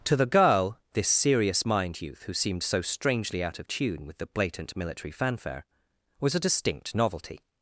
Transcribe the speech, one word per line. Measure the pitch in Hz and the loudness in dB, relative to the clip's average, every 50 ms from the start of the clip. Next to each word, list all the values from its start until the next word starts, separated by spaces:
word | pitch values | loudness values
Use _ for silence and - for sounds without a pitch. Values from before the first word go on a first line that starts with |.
| - | 2
To | - 151 | 2 2
the | 131 135 | 2 4
girl, | 123 - 196 190 160 113 95 92 98 110 _ _ _ _ | 4 6 6 8 8 6 4 4 0 -4 _ _ _ _
this | 113 101 | -2 0
serious | - - - - 143 135 120 107 98 92 - - | 2 0 2 4 4 4 4 4 2 2 0 0
mind | 113 107 98 92 87 82 - | 2 0 0 0 -2 -6 -8
youth | 87 73 65 - - | -8 -10 -10 -10 -10
who | - 90 | -8 -4
seemed | - - 104 92 87 | -2 -2 -2 -2 -2
so | - - - 95 | -2 0 -2 -2
strangely | 87 - - - - 143 127 117 104 - - 90 87 | -2 -2 -6 -2 -2 0 0 0 -2 -2 -2 -2 -2
out | 85 82 - | -4 -4 -8
of | 85 | -10
tune | - - - 143 113 85 76 73 | -8 -4 -2 -2 -2 -2 -4 -8
with | 73 - | -12 -10
the | - 85 | -10 -12
blatant | - _ 104 101 85 - - 85 - - | -6 _ -2 -2 -2 -2 -8 -10 -8 -6
military | 95 90 85 - - - 76 | -6 -6 -6 -6 -8 -10 -12
fanfare, | 76 - 131 131 123 110 - 73 67 67 - _ _ _ _ _ _ _ _ _ _ _ | -6 -2 -2 -2 -2 -4 -6 -8 -8 -8 -12 _ _ _ _ _ _ _ _ _ _ _
was | 139 139 - | -2 0 0
a | 175 | 0
distinct | - 185 - - _ - 78 - _ - - | 0 0 -2 0 _ -2 -4 -4 _ -6 0
novelty. | 104 117 107 90 80 - - - - _ _ _ _ | 0 0 0 0 -6 -12 -14 -16 -16 _ _ _ _